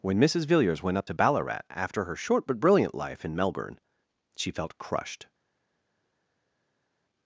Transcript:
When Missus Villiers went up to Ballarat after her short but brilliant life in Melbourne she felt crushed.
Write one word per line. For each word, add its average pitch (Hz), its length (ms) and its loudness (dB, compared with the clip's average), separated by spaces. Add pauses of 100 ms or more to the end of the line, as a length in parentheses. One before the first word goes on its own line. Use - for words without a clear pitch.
When 95 160 0
Missus 156 280 4
Villiers 131 360 4
went 92 160 0
up 98 100 0
to 87 80 -8
Ballarat 85 580 2
after 95 340 -4
her 85 140 -6
short - 280 -2
but 123 140 -2
brilliant 151 340 4
life 71 300 -8
in 80 100 -4
Melbourne 80 460 -2 (560)
she - 160 -6
felt 80 260 -8
crushed. - 500 -6 (2000)